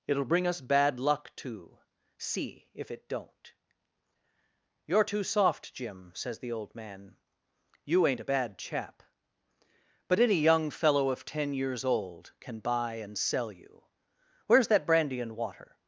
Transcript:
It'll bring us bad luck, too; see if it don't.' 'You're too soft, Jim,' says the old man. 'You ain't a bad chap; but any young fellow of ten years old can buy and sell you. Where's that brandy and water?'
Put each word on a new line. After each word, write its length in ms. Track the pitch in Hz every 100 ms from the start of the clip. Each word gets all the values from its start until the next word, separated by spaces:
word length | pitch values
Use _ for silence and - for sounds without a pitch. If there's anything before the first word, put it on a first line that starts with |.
| -
It'll 180 | 139
bring 220 | 127 175 180
us 140 | 175
bad 380 | 127 139 143 127
luck, 360 | 135 147 -
too; 420 | - 135 107 85 - _ _ _ _
see 500 | - 196 127 - _
if 180 | - 139
it 160 | 156 _
don't.' 460 | 123 90 _ - _ _ _ _ _ _ _ _ _ _ _ _ _
'You're 180 | - 190
too 200 | 208 208
soft, 500 | 196 208 185 - -
Jim,' 380 | - 117 95 92
says 260 | - 127 110
the 120 | 120
old 240 | 113 104
man. 400 | 113 110 98 98 - _ _ _ _ _ _
'You 200 | - 175
ain't 140 | 156 123
a 60 |
bad 340 | 113 135 120 98
chap; 460 | - 147 101 _ _ _ _ _ _ _ _ _ _ _ _
but 120 | 185
any 160 | 240
young 360 | 180 156 160 156
fellow 400 | - 160 143 135
of 140 | 131
ten 280 | - 156 143
years 320 | 135 135 123
old 480 | 131 117 92 85 - _
can 180 | - 110
buy 360 | 120 123 117
and 240 | 113 104 104
sell 340 | - 135 113
you. 320 | 90 - 50 _ _ _ _ _ _ -
Where's 220 | 247 226
that 180 | 202 156
brandy 340 | 165 151 127
and 160 | 113 110
water?' 400 | 110 - - _